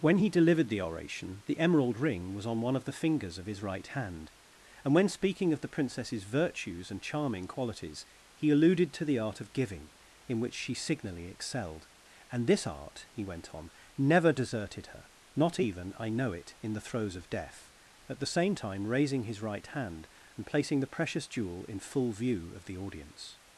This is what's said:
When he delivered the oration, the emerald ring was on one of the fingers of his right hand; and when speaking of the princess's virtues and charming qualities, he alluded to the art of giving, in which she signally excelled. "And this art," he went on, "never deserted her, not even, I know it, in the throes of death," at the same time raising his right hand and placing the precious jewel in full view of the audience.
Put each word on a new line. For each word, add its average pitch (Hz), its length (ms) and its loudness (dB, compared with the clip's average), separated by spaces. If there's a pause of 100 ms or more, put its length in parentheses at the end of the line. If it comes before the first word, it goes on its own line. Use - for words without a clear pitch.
When 160 160 8
he 202 140 6
delivered 165 400 6
the 104 120 0
oration, 85 640 -6
the 143 120 0
emerald 151 400 4
ring 98 340 0
was 101 140 -6
on 117 140 0
one 123 160 2
of 131 80 -2
the 143 80 -6
fingers 120 440 0
of 90 100 -10
his 104 180 -6
right 95 200 -4
hand; 87 460 -8 (540)
and 135 100 4
when 185 140 8
speaking 185 440 0
of 143 80 0
the - 60 -6
princess's 123 560 -4
virtues 101 720 -2
and 95 100 -6
charming 117 460 -2
qualities, 104 580 -6 (260)
he 151 180 2
alluded 160 420 6
to - 120 -6
the 147 140 2
art 107 220 -2
of 107 120 -12
giving, 95 380 -2 (380)
in 120 100 0
which 117 160 -2
she - 180 -6
signally 98 540 -4
excelled. 87 640 -8 (420)
"And 120 160 0
this 202 180 4
art," 73 460 -8
he 107 140 -6
went 87 280 -8
on, 80 200 -12 (240)
"never 160 360 6
deserted 110 600 -2
her, - 140 -18 (260)
not 165 240 2
even, 92 400 -2
I 113 120 -4
know 117 220 0
it, - 300 -10
in 107 120 -4
the 104 120 -6
throes 107 300 -4
of 87 120 -12
death," - 440 -8 (360)
at - 120 -8
the 139 140 -4
same 180 200 2
time 101 320 -4
raising 131 380 2
his 104 180 -6
right 104 240 -4
hand 85 400 -6 (300)
and 110 100 -8
placing 147 320 2
the 135 160 -2
precious 165 320 -2
jewel 92 380 -4
in 98 160 -6
full 123 320 0
view 101 420 -2
of 95 120 -14
the 95 100 -8
audience. 82 600 -10 (200)